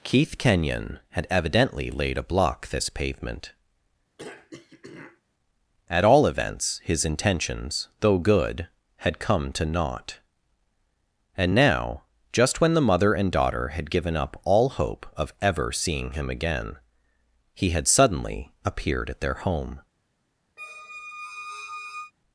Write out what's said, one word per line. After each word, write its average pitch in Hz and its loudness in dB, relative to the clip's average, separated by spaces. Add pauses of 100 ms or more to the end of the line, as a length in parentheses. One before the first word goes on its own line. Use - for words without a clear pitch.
Keith - 2
Kenyon 71 0 (120)
had - -4
evidently 80 0
laid 67 -2
a 65 -6
block 85 0
this - -4
pavement; - -8 (2250)
at 87 0
all 127 8
events, 53 -4
his 80 0
intentions, 73 -2 (120)
though 101 6
good, 82 2 (280)
had - -2
come 76 0
to - -2
naught. 78 -4 (1200)
And 92 2
now, 69 2 (280)
just - 2
when 165 4
the 165 4
mother 101 4
and 92 0
daughter 64 0
had 76 -6
given 85 0
up 69 -4
all 110 4
hope 62 -4 (100)
of 76 -4
ever 73 0
seeing 65 -4
him 69 -4
again, 64 -4 (760)
he 92 0
had 80 0
suddenly 64 2 (120)
appeared 60 -2
at 62 -10
their 67 -2
home. 69 -4 (2500)